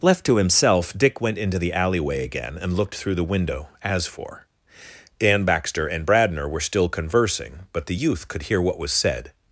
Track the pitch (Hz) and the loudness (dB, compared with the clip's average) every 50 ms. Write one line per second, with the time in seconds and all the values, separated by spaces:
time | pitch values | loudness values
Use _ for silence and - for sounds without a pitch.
0 | - 180 185 - - - 123 107 98 90 - - 147 120 98 90 87 - - 101 | 6 4 4 4 4 2 4 4 4 4 4 4 4 4 4 4 2 -2 0 2
1 | 135 135 - - 117 113 107 95 107 98 92 90 87 87 82 87 92 92 92 87 | 2 2 2 0 -4 -4 -2 -2 -2 -2 -2 0 -2 -2 0 0 0 0 0 0
2 | 76 71 71 67 64 62 - 65 60 62 73 85 90 92 90 95 104 101 - - | 0 -2 -2 -4 -4 -4 -6 -8 -8 -8 -10 -6 -4 -2 0 0 -2 -2 -4 -8
3 | - 98 95 87 85 82 101 95 90 - - 67 76 - _ _ - 98 98 90 | -4 -2 -2 0 0 0 0 0 0 -2 -4 -6 -8 -12 _ _ -6 -4 -2 -2
4 | 85 - - - - - - - - _ _ _ _ _ _ - - - - - | -4 -4 -8 -12 -12 -12 -14 -18 -20 _ _ _ _ _ _ -20 -20 -20 -20 -20
5 | - _ _ _ 113 104 101 101 98 92 85 82 - - - 82 78 - 90 82 | -20 _ _ _ 4 4 4 4 4 2 2 2 0 -4 -4 -4 -4 -2 -4 -4
6 | 80 87 104 113 113 98 85 76 71 73 76 80 - - - 101 90 85 - 90 | 2 4 4 4 4 2 0 -4 -6 -4 -4 -4 -6 -2 0 0 0 0 0 -4
7 | 80 80 92 120 117 98 - - 64 55 69 82 92 _ - 85 - - 92 92 | -6 0 2 2 2 2 -2 -6 -8 -12 -16 -20 -20 _ -8 -8 -4 -4 -4 -2
8 | 143 160 117 - - - - - - - 110 92 87 90 - - 80 80 - - | 0 -2 -2 -2 -6 -10 -10 -10 -2 0 0 2 2 0 0 -2 -4 -2 -2 0
9 | - 90 65 58 57 - _ _ _ _ | 0 0 -2 -2 -8 -14 _ _ _ _